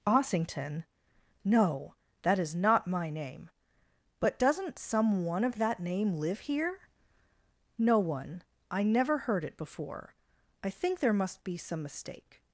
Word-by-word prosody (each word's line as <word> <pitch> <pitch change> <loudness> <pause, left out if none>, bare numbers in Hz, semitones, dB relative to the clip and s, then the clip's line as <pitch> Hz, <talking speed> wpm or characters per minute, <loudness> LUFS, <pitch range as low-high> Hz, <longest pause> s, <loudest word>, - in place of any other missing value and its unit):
"Ossington? 165 - +1 0.6
No 200 -9 +3 0.3
that 185 +3 +4
is 165 -3 -2
not 215 +3 +5
my 180 -2 -1
name." 150 -4 -8 0.7
"But - - +1
doesn't 300 +7 +2
some 220 -5 +2
one 175 +5 0
of 250 -1 +1
that 220 -1 0
name 180 +1 -1
live 165 +8 -2
here?" 320 +6 -2 1.0
"No 230 -1 +6
one. 165 -1 -4 0.3
I 190 +2 0
never 255 +8 +3
heard 210 - -1
it - - -8
before. 155 -2 -10 0.5
I 195 - -1
think 360 - -2
there 240 -6 +4
must 190 -2 -2
be 180 -2 -5
some 170 -1 -6
mistake." 145 -2 -12
195 Hz, 145 wpm, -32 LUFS, 170-230 Hz, 1.0 s, No